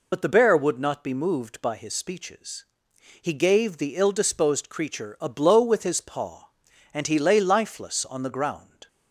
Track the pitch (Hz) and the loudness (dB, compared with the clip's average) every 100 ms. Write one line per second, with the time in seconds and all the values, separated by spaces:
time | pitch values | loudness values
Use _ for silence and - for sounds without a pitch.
0 | _ 180 160 196 247 165 143 123 143 143 | _ -6 2 4 6 4 2 0 -4 -4
1 | 139 131 170 156 117 - 127 107 107 - | -6 -4 -2 -4 -6 -6 -6 -6 -10 -8
2 | - 185 - - - - _ _ _ _ | -8 -12 -14 -18 -16 -16 _ _ _ _
3 | _ - - 139 175 202 226 156 143 139 | _ -10 -8 0 4 4 2 -4 -6 0
4 | 196 208 196 - 151 139 - - 151 - | 0 2 -2 0 0 0 -6 -8 -8 -8
5 | 123 - 156 117 151 220 240 208 185 165 | -12 -10 -10 2 6 6 4 0 0 -6
6 | - 135 98 80 - _ _ _ _ 147 | -6 -8 -8 -10 -20 _ _ _ _ -10
7 | 147 156 156 214 185 208 214 - 95 - | -2 0 4 4 4 2 0 -10 -8 -6
8 | - 131 131 117 143 90 _ _ - _ | -6 -6 -6 -4 -4 -6 _ _ -20 _
9 | _ | _